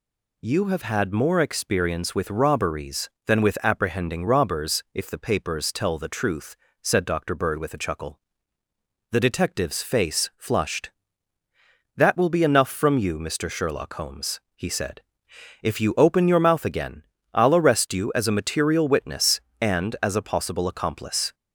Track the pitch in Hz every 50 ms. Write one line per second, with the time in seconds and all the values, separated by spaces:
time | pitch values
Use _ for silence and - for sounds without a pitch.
0 | _ _ _ _ _ _ _ _ - 110 135 180 208 196 190 175 - 110 113 104
1 | 101 92 98 107 127 160 185 180 151 - - - - _ 104 90 90 85 85 85
2 | 85 - - 98 92 - 101 107 135 147 147 117 104 85 78 76 73 69 71 -
3 | - - _ _ _ - 110 110 107 104 92 - - 110 107 _ 104 90 82 95
4 | 90 80 82 82 87 104 127 143 139 92 87 76 76 80 - - - _ _ -
5 | - - - - - - 107 90 _ 85 82 76 71 - - - 110 92 82 76
6 | 78 78 - - - 110 80 73 - - - _ _ _ _ _ - - - 104
7 | 87 - 82 78 _ - 92 73 90 82 78 78 78 - - 73 - - 76 -
8 | 76 71 71 _ _ _ _ _ _ _ _ _ _ _ _ _ _ _ _ _
9 | _ _ - 117 120 127 - - 185 - _ - 90 73 - - - - - 117
10 | 92 78 - - - - _ _ - - 123 98 78 - - - - - _ _
11 | _ _ _ _ _ _ _ _ _ _ _ _ _ _ _ _ _ _ _ -
12 | 143 185 - 170 180 170 160 175 165 147 139 139 131 - - - - 147 143 131
13 | 101 90 80 78 80 80 - - - 82 - - 90 80 73 65 - - - -
14 | 80 69 69 73 - - - - _ _ _ _ - 85 - - 76 69 - -
15 | _ _ _ _ _ _ - - - - - _ - 110 107 - 110 107 - -
16 | 143 170 - 185 180 175 175 170 165 165 165 156 - 101 - 82 71 65 67 73
17 | _ _ _ _ _ _ - 113 113 135 160 175 156 151 113 - - _ - 90
18 | 98 120 - 123 104 113 104 101 104 - - 151 147 151 156 165 156 139 139 -
19 | _ - 69 - - - - - _ _ _ _ 113 107 92 85 87 110 - -
20 | - 107 95 107 98 - - 85 - - 90 90 90 90 - - - 85 71 -
21 | 64 - - - - - _ _ _ _